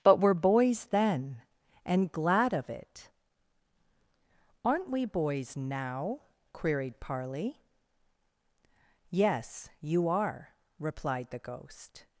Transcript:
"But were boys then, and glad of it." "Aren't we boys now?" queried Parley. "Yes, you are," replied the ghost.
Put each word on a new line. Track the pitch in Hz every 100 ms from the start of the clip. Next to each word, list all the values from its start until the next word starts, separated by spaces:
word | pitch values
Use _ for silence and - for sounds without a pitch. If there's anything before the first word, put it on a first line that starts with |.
"But | 202 185
were | 202
boys | 180 190 220 247 233
then, | - 196 214 151 135 120 _ _ _ _
and | - 185 185
glad | - 160 196 247
of | 170 -
it." | - - - - _ _ _ _ _ _ _ _ _ _ _ _ _ _ _
"Aren't | 226 320 370
we | 262
boys | 247 185 151 143 127
now?" | 139 135 135 131 131 170 285 _ _ _
queried | - 170 143 131 -
Parley. | - 131 131 135 220 - _ _ _ _ _ _ _ _ _ _ _ _ _ _ _
"Yes, | 175 202 131 - - - _
you | 151 170 170
are," | 185 202 - - _ _ _
replied | 151 - 151 127 123
the | 123
ghost. | - 123 - - - - _ _